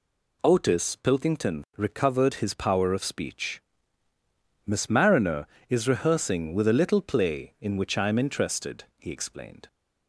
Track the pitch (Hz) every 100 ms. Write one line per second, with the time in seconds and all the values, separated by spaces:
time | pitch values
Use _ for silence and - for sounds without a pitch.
0 | _ _ _ _ 143 180 - 87 - -
1 | - 135 165 156 113 76 - - 104 -
2 | 139 127 135 - 104 - 107 95 92 95
3 | - - 69 - - - _ _ _ _
4 | _ _ _ _ _ _ - 104 - 117
5 | 202 170 92 76 73 _ _ 123 113 127
6 | 160 160 - 87 80 92 107 120 180 202
7 | - 123 90 71 64 _ 107 101 95 -
8 | 101 110 139 - 92 - - 62 - _
9 | 92 73 - - 58 - - _ _ _